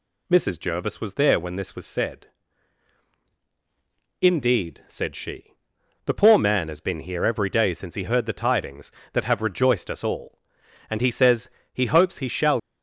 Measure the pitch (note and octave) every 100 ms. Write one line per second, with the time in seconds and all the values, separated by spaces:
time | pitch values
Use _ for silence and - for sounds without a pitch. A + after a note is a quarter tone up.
0 | _ _ _ E3+ - E2+ F2 E2+ F#2+ -
1 | G#2 - C#3+ F#2+ F2 F#2 F#2+ - - -
2 | G2 C2+ - _ _ _ _ _ _ _
3 | _ _ _ _ _ _ _ _ _ _
4 | _ _ F3+ E3+ A#2+ A#2+ E2+ - _ -
5 | E2 D#2 - C#2 _ _ _ _ _ _
6 | - - G#3+ G3+ G#2 G#2 D#2+ D2+ G2 E2
7 | D#2+ F2 G#2 A2 G2 A2+ G#2+ F2 F2+ G2+
8 | F2 B2 A2 - A#2+ A#2 D2 C#2 - -
9 | - B2 A#2 A2 G#2+ - C3 A2+ - D#2+
10 | A2+ E2 C2+ _ _ _ _ - _ A2
11 | B2+ - B2+ A#2+ - _ _ - A#2+ D#3
12 | F#3 - B2+ - D3+ C3 _ _